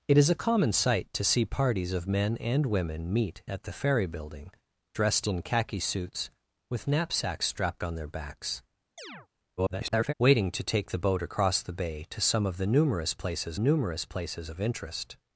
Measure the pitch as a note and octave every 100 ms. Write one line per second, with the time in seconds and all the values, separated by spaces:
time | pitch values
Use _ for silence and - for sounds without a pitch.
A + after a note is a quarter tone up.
0 | - C#3+ D3 F3 - A3+ C3+ - B2+ G#2+
1 | - - G#2 - - - C3+ G2 F2 F#2
2 | E2+ G2 G#2 A#2 A#2 C3+ C#3 G2 E2 D#2+
3 | E2 A2 G2+ - - G2 - - C#3 C3
4 | F#2 E2 D2 D2 D2 - _ _ _ -
5 | G#2+ - - F#2 - A#2 A2+ G2 - G2
6 | F2+ - - _ _ _ _ A#2+ - D3
7 | E3 - G#2 D#2+ - - F2+ - F2 E2
8 | D2+ D#2 D2 - - - _ _ _ -
9 | F#4+ G3 - _ _ - F#2 F#2+ - A2
10 | A2+ D3 B2+ B2+ F#2+ - F#2+ A2 - F2+
11 | G2 F#2 E2+ - G2 - - F2 E2+ D#2
12 | D#2 - - A2 G2+ F2+ F#2+ C3 D#3 F#2
13 | D#2+ - F#2+ E2+ - E2+ B2 D#3+ G#2 D#2+
14 | - F#2+ E2+ - D#2 E2+ A2 A#2+ D2 -
15 | - - _